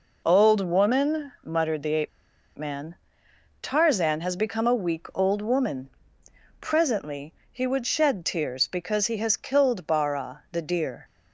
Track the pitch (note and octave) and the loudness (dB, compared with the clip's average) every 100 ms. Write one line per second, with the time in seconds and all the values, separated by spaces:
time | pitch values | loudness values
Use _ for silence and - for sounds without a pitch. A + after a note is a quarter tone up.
0 | _ _ E3 F#3 G#3+ G#3+ F3+ F3+ G#3 C4 | _ _ 4 6 6 4 2 2 4 2
1 | C#4+ D#4 C#4+ - - E3 D#3+ D#3 D3+ D#3 | 2 0 -6 -14 -4 -2 0 -2 0 0
2 | D3+ _ _ _ _ - D3+ C#3+ D#3 - | -2 _ _ _ _ -8 -6 -6 -8 -14
3 | _ _ _ _ _ _ - C#4+ E4 G#3 | _ _ _ _ _ _ -2 2 2 2
4 | D#3+ D#3 F3 F3+ G#3+ A3 A#3 B3 F3 E3 | 0 0 -4 -2 -4 0 0 0 0 -4
5 | - - F#3+ G3+ G#3+ C4 A3+ C3+ C3+ _ | -6 -2 0 0 0 0 0 -4 -10 _
6 | _ _ - _ _ _ - D#4 D#4 G#3+ | _ _ -20 _ _ _ -2 0 2 0
7 | D3+ C#3+ D3+ _ _ - B3+ C4 A#3+ - | -4 -8 -10 _ _ -6 -2 -2 -2 0
8 | D4+ G3+ - E3 D3 B2+ - F3+ - G#3+ | 2 0 -4 -2 -4 -4 -4 -4 -2 -2
9 | - F#3 A3 - - C#4+ C4+ G#3+ E3 D#3 | -2 -2 -2 -4 0 2 4 0 0 0
10 | D3 C#3+ B2 C#3+ _ E3+ D3+ F3 D3 B2 | 2 -2 -6 -12 _ -6 -2 -2 -2 -6
11 | - _ _ | -18 _ _